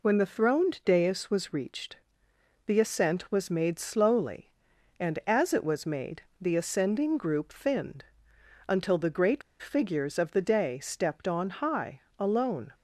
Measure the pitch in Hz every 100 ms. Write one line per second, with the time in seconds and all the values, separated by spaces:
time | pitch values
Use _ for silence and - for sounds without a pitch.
0 | 214 208 190 - 226 285 359 - - 175
1 | 175 190 - 196 - 147 123 - - -
2 | _ _ _ _ _ _ - 208 220 -
3 | 170 180 - 202 - 170 165 165 - 226
4 | 214 240 135 - - _ _ _ _ _
5 | 175 156 - 233 349 - 156 151 160 143
6 | 123 160 _ _ 180 170 - 208 190 220
7 | 302 311 165 151 151 - 277 254 - 139
8 | - _ _ - - - - 190 190 180
9 | 170 156 185 285 - _ - 285 214 156
10 | 143 - 170 202 180 220 156 127 - -
11 | 170 - 190 170 185 - 302 269 120 135
12 | _ _ 202 220 254 156 113 -